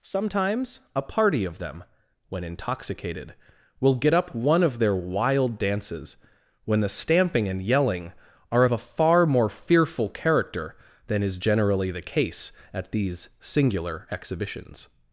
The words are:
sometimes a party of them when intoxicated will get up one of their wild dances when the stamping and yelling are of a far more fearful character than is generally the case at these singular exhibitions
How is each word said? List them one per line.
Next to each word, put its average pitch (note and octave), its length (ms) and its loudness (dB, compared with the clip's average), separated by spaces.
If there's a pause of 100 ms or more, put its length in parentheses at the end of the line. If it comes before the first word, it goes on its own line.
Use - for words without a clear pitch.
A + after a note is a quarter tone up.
sometimes G#3 920 -4
a C3+ 60 0
party E3 440 0
of E2 140 -8
them E2 240 -10 (460)
when F2+ 140 -6
intoxicated F2 920 -8 (440)
will C3 160 4
get C#3+ 180 2
up F3+ 200 0
one C#3+ 300 2
of B2 160 0
their G#2+ 160 4
wild A2+ 640 0
dances G2 600 -4 (480)
when G#2+ 140 2
the G2+ 100 0
stamping E3 580 2
and F#2 140 -4
yelling F#2+ 520 0 (380)
are B2 140 6
of B2 80 4
a A#2 60 2
far E3 500 4
more B2 220 4
fearful D3+ 600 2
character G#2 680 -2 (300)
than G#2 160 0
is F#2+ 140 -2
generally G2+ 540 2
the E2+ 100 -8
case - 520 -2 (200)
at - 180 -8
these F#2+ 380 -4 (120)
singular F2 720 -2
exhibitions - 760 -10 (240)